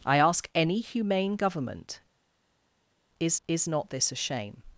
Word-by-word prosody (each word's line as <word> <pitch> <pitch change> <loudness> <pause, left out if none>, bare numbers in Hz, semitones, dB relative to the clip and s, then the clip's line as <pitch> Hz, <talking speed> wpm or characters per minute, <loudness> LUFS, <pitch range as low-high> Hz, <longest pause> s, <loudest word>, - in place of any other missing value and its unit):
I 135 +2 +5
ask 165 +4 +4
any 165 +5 +3
humane 205 -4 -1
government, 185 - -4 1.2
is 165 0 +2
is 165 +1 0
not 150 -3 -3
this 130 0 +2
a - - -10
shame? 120 -4 -5
165 Hz, 140 wpm, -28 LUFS, 135-195 Hz, 1.2 s, I